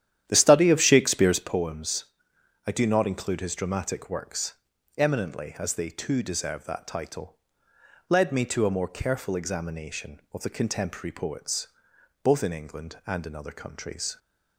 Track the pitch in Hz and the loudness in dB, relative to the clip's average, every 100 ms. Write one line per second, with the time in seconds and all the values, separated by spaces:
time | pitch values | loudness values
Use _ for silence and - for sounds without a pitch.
0 | _ _ _ 104 - 147 175 147 - 135 | _ _ _ 4 8 10 8 6 8 6
1 | - - 92 90 - 92 82 78 78 - | 6 4 4 4 -2 -4 -2 -6 -6 -8
2 | - _ _ _ _ _ - 104 117 110 | -10 _ _ _ _ _ -6 0 4 4
3 | 104 92 - 90 90 - 90 95 87 - | 2 -2 -4 -4 -4 -6 -4 -4 -4 -8
4 | - 87 - - - - _ _ _ - | -6 -8 -6 -8 -8 -10 _ _ _ 0
5 | 151 135 90 73 73 - - - 82 - | 0 2 -4 -8 -12 -8 -6 -4 -6 -6
6 | - 135 95 85 76 76 - - - 87 | -4 -2 -2 -4 -6 -8 -8 -10 -6 -8
7 | 80 - 85 _ _ _ _ _ _ - | -8 -12 -14 _ _ _ _ _ _ -20
8 | _ 180 185 131 117 - 104 95 90 - | _ 2 4 0 0 2 2 2 -4 -4
9 | 131 131 - 90 87 90 82 80 78 - | -4 -4 -2 -4 -4 -4 -6 -8 -10 -10
10 | 76 76 _ - - - 113 - 92 - | -12 -18 _ -8 -8 -2 -2 -2 -6 -6
11 | 87 - 82 73 - - - _ _ _ | -12 -6 -8 -8 -6 -8 -8 _ _ _
12 | _ _ 131 143 92 80 76 78 82 - | _ _ 2 2 0 -4 -10 -12 -12 -14
13 | - 90 80 76 73 - - 78 82 - | -6 -6 -6 -10 -12 -12 -14 -12 -14 -8
14 | - - _ _ _ | -10 -10 _ _ _